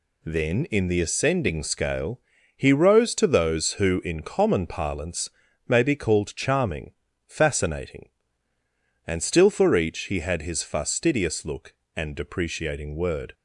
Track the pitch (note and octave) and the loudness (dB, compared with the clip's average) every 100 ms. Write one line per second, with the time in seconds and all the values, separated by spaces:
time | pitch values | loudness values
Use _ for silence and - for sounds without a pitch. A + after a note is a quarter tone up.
0 | _ _ - D#2+ D#2 F#2+ E3+ G#2 F2+ F2+ | _ _ -4 -2 0 -2 0 -2 0 0
1 | E2 - C#3 F3+ A2 D#2+ D2 - C#2+ C2+ | 0 0 0 2 -2 -4 -6 -4 -4 -2
2 | D2+ B2 _ _ _ _ C3+ C#3 F#3 G#3+ | -6 -8 _ _ _ _ 2 6 6 6
3 | A#3+ - G3 G#2+ E2 D#2+ - - G2 F#2 | 4 0 2 4 4 0 -2 0 2 2
4 | - D#2+ - - G#3+ C3 E2 - D2+ D2 | -2 -8 -6 -2 2 2 -2 -4 -6 -6
5 | D#2+ - - _ _ _ - A#2+ B2+ C#3+ | -8 -8 -10 _ _ _ 0 2 2 0
6 | - G#2 G2+ - - C3+ A#2 D2 G#1 _ | 2 2 2 -6 -2 0 -2 -4 -10 _
7 | _ _ _ - D3+ - F#2 D2 - - | _ _ _ 2 2 2 -4 -4 -10 -16
8 | - _ _ _ _ _ _ _ _ _ | -20 _ _ _ _ _ _ _ _ _
9 | - E2 - E3+ F#3+ - F#3+ G2 D#2+ - | -6 -6 2 4 4 4 2 4 0 -4
10 | - F#2+ E2+ E2+ E2+ E2 - D#2+ D2 - | -6 -4 -2 -4 -4 -6 -4 -6 -4 -2
11 | E3 C3 E2+ - E2+ C2+ - _ _ - | 0 0 -2 -2 -8 -8 -12 _ _ -6
12 | D2+ C#2+ - - E2 - D#2 D2 D2 D2+ | -6 -6 -8 -4 -4 -4 -6 -6 -8 -4
13 | F2+ D2+ B1 - | -4 -4 -8 -16